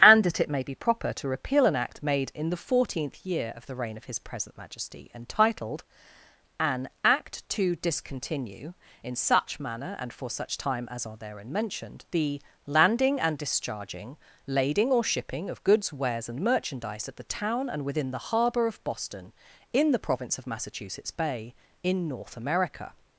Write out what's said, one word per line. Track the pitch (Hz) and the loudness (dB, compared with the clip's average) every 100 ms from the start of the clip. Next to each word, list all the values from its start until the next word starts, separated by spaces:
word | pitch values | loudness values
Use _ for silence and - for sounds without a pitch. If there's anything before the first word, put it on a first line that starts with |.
And | 202 220 | 12 10
that | 180 - | 6 2
it | 165 | 0
may | 143 | 0
be | 127 | -2
proper | 135 - 226 123 | -2 0 0 -2
to | - 139 | -2 -2
repeal | 131 - 285 | -4 2 4
an | 226 | 4
Act | 139 120 - | 4 -2 -4
made | 147 143 135 | 0 0 0
in | - 160 | -2 -2
the | 170 | -2
fourteenth | - 254 254 165 147 - | 2 2 2 0 -4 -6
year | 185 170 113 | -4 -2 -2
of | 101 - | -6 -10
the | |
reign | 127 117 110 | -6 -4 -6
of | |
his | - 123 | -8 -10
present | - 110 - - | -8 -8 -8 -10
Majesty, | 92 - - 151 143 | -14 -10 -10 -10 -14
entitled, | 117 120 - 220 220 110 151 - _ - - - _ _ - | -14 -8 2 2 2 -6 -6 -10 _ -20 -20 -20 _ _ -2
An | 156 127 131 _ | -2 0 -4 _
Act | 220 269 - - _ | 2 2 -2 -14 _
to | - 185 | 0 0
discontinue, | 170 175 - - 135 - 147 117 95 147 - - - | 2 -2 -4 -6 -8 -4 -4 -4 -8 -12 -14 -20 -12
in | 127 | -8
such | 123 - 240 - - | -4 2 2 2 -8
manner | 135 117 147 202 | -6 -4 -6 -6
and | 127 | -8
for | - 123 | -8 -8
such | - - - | -6 -6 -4
time | 139 123 123 | -2 -2 -4
as | 120 113 | -8 -8
are | 110 | -10
therein | 107 104 107 | -12 -10 -4
mentioned, | 175 226 - 110 127 - | -2 -2 -4 -10 -14 -4
the | 170 147 143 - _ - | 0 0 -2 -10 _ 2
landing | 151 180 226 269 277 | 6 6 6 2 2
and | 165 151 | 0 0
discharging, | 147 - - 107 101 87 107 147 - - - | -4 -4 -4 -6 -8 -10 -10 -14 -20 -16 -2
lading | 135 135 151 254 | 0 2 2 4
or | 254 | 4
shipping | - 127 - 139 190 | 2 -2 -2 -6 -6
of | 120 | -2
goods, | - 214 190 | 4 4 4
wares, | 135 131 117 113 | -2 0 0 -4
and | 120 | -2
merchandise | 208 247 - 131 107 107 - | 2 2 0 -6 -6 -6 -8
at | - | -10
the | |
town | - - 208 240 277 | -10 -4 -2 -2 -2
and | 147 | -2
within | 139 143 131 | -2 0 -2
the | 127 - | -4 0
harbor | 226 240 240 226 | 2 2 2 0
of | - - | -2 -6
Boston, | 117 - 98 90 _ - - _ | -6 -8 -10 -14 _ -20 -20 _
in | - 311 | 2 4
the | 254 | 4
Province | - 127 123 - | 2 -2 -2 -6
of | 123 | -4
Massachusetts | 113 - - 98 - - | -6 -6 -8 -10 -8 -10
Bay, | - 160 123 113 - _ _ | -4 -2 -2 -8 -14 _ _
in | 180 185 165 | 0 2 0
North | 120 - - | -4 -6 -6
America. | 123 175 180 - - - _ | 0 2 0 -4 -12 -14 _